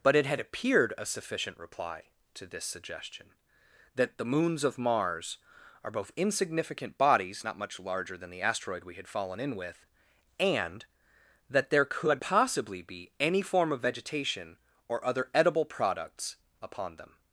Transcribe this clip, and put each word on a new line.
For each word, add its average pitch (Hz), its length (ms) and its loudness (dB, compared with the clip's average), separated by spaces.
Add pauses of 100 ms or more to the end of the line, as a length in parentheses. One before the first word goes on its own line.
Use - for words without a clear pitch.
But 139 120 6
it 147 100 6
had 139 140 0
appeared 185 580 2
a 107 80 -8
sufficient - 520 -6
reply 85 480 -10 (280)
to - 120 -14
this 87 200 -10
suggestion - 680 -10 (640)
that 127 240 0
the 120 80 -4
moons 156 380 2
of 135 140 0
Mars 104 600 0 (460)
are 107 80 -8
both 107 240 -6
insignificant 160 800 -2
bodies, 107 480 4
not 98 140 -4
much 101 220 -6
larger 92 380 -4
than 90 140 -12
the 90 120 -6
asteroid 98 420 -2
we 87 100 -12
had 92 140 -14
fallen 98 320 -4
in 131 160 -2
with, 87 300 -10 (520)
and 107 460 0 (640)
that 131 220 2
there 143 160 6
could 147 340 0
possibly 139 600 2
be 87 380 -14
any 175 220 4
form 180 300 4
of 131 100 -2
vegetation 120 760 -4 (300)
or - 180 -2
other 127 300 0
edible 160 300 6
products - 720 -4 (240)
upon 92 340 -8
them. - 220 -18 (140)